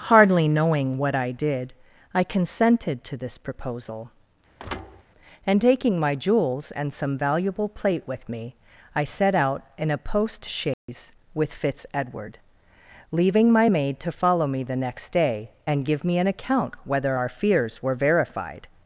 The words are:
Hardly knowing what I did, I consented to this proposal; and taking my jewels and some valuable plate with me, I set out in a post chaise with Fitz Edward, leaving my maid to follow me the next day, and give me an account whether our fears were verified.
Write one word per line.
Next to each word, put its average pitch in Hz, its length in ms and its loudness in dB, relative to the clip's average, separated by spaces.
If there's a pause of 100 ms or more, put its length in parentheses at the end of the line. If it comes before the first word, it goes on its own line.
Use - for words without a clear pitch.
Hardly 190 420 6
knowing 151 500 2
what 139 160 0
I 127 180 -2
did, 127 420 -4 (400)
I 185 100 2
consented 190 800 2
to - 140 -10
this 123 200 -10
proposal; 120 760 -8 (1400)
and 196 120 4
taking 247 400 2
my 147 160 0
jewels 147 580 -2
and 143 200 -6
some 139 240 -4
valuable 185 520 -2
plate 190 380 -2
with 131 220 -10
me, 120 260 -10 (400)
I 147 80 0
set 196 300 0
out 139 300 2 (160)
in 156 100 -2
a 147 80 0
post - 500 -2
chaise - 640 -8 (220)
with 151 220 -2
Fitz - 420 -4
Edward, 123 440 -8 (760)
leaving 190 400 4
my 226 160 6
maid 143 340 0
to 165 120 -6
follow 175 340 2
me 135 160 -4
the 127 120 -6
next 127 360 -6
day, 117 400 0 (160)
and 143 180 0
give 147 180 0
me 175 140 0
an 180 100 0
account 196 460 -2 (120)
whether 135 300 -2
our 127 160 -2
fears 143 540 0
were 131 140 -2
verified. 123 720 -2 (180)